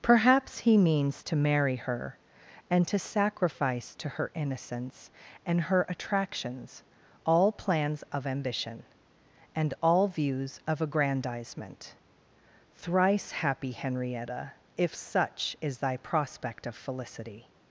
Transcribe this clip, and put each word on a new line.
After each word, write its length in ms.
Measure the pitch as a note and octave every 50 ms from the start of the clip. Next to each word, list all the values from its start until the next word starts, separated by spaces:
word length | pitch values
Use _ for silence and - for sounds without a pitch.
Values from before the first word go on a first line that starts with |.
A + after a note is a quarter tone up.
Perhaps 580 | - - A#3+ A3+ G#3+ B3 C4 C4+ - - - -
he 180 | - A#3 A3
means 460 | G#3 F#3 D#3+ D#3 D3 C#3 C#3 C#3+ - -
to 120 | - E3
marry 400 | D3 D3 D3 D3 D3 C#3+ C3+ B2+
her, 420 | A#2 - - B2 A#2+ C3 C3+ - _ _ _ _ - - - - - _ _
and 180 | F3+ F3+ F3
to 100 | - -
sacrifice 960 | G3 - - - G#3 G3+ G#3 - - F#3 E3 - - D3 C3 B2+ B2 - - -
to 140 | - - C#3+
her 220 | - - C#3 - -
innocence 800 | E3+ D3 C#3 C3 - - - B2 A#2+ B2 B2+ - - - - _ - - - - - _
and 160 | F3 E3+ F3
her 240 | D#3 - F#3+ F#3 - -
attractions 960 | F3 - - - G3+ G3 G3 - - - - B2 B2+ C3 A#2+ - - - - _ _ _ _ - _ _ _
all 260 | D#3+ E3 E3+ F#3 G#3+
plans 520 | A3 - - - F3 D#3 D3 D3 D3+ D3 - _
of 140 | - C#3+ B2+
ambition, 580 | C#3 C3 C#3 C3+ C3 A#2+ - - A2+ A2+ - A#2+ _ _ _ _ _ _ _ _ _ _ - - _ _
and 180 | D#3+ D#3 D3+ C#3+ -
all 260 | - E3 E3+ F#3 G3+
views 520 | G3 F3 - D3 C#3 C3 C3 C3+ C3+ - - _
of 160 | - D#3 C#3+
aggrandizement; 1120 | D#3+ D3 C3+ D3+ C#3+ C#3 C#3 C3+ B2+ B2+ A#2+ A#2+ A#2 - - - G#2+ F#2+ - _ - - - _ _ _ _ _ _ _ _ _ _ _ _ - _ _ _
thrice 540 | - - E3+ E3+ F#3 F#3 G3 G3+ G3+ - -
happy 420 | - - - D3 C3+ - - C3 B2
Henrietta, 800 | - - C3 B2+ B2+ B2+ B2 B2 A#2 A#2 A#2+ B2 B2+ C#3 C3+ - _ _ _ _
if 180 | - F3 F3 -
such 600 | - - - - F#3+ D#3+ - - - - - - _
is 160 | - D3 C3
thy 200 | - - C3 C3
prospect 680 | A#2+ - - - D#3 D3 - - - - A#2+ A2 - -
of 100 | B2 A2+
felicity! 760 | - - - C3 B2+ B2 - - - A2 A2+ G2+ A2 A2+ _ _ _ _ _